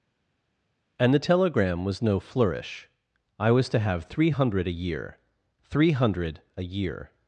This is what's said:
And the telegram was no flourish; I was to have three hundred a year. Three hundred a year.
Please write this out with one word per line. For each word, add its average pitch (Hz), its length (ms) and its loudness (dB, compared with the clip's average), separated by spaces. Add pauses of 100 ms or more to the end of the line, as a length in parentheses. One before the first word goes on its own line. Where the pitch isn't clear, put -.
(1000)
And 127 140 4
the 147 60 4
telegram 123 680 2
was 98 160 -4
no 101 180 2
flourish; 90 680 -4 (500)
I 110 120 2
was 127 180 2
to 123 100 0
have 92 260 -2
three 160 260 0
hundred 120 400 0
a 90 40 -4
year. 82 460 -8 (460)
Three 156 260 2
hundred 90 520 -2 (140)
a 95 60 -8
year. 92 480 -6 (180)